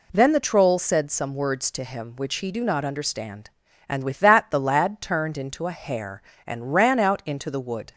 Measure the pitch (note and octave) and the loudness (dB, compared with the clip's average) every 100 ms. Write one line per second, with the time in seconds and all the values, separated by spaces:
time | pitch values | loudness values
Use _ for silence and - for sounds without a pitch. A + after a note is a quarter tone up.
0 | _ F#3+ C4+ D4+ - G#3 F#3 F3+ - E3+ | _ 4 4 4 2 4 6 4 2 0
1 | D3 - C#3 C#3 C#3+ C3+ - - A#2+ B2+ | 0 -4 -4 -4 -4 -2 -4 -6 -10 -10
2 | A2+ B2 C3+ - F#3+ G3+ A#3+ D3+ C#3 C#3+ | -12 -8 -6 -4 -6 -4 -2 -2 -2 -4
3 | - A2+ A2 G2+ - _ _ _ - C3+ | -6 -6 -10 -12 -18 _ _ _ -8 -4
4 | C3+ C3 G3+ A3 - C#3+ C3+ C#3+ F#3 G#3 | -4 4 6 6 4 -2 2 2 2 -2
5 | - E3 D#3 D3 C3+ - E3+ E3+ - A#2+ | -4 -2 -2 -6 -10 -8 -8 -8 -8 -6
6 | G2+ G2 _ _ - A#2 B2 E3 A#3 B3+ | -6 -12 _ _ -12 -10 -2 2 2 4
7 | G3 G3 - C#3+ - C3+ B2 A2+ G2+ | 0 0 -4 -6 -6 -6 -6 -8 -8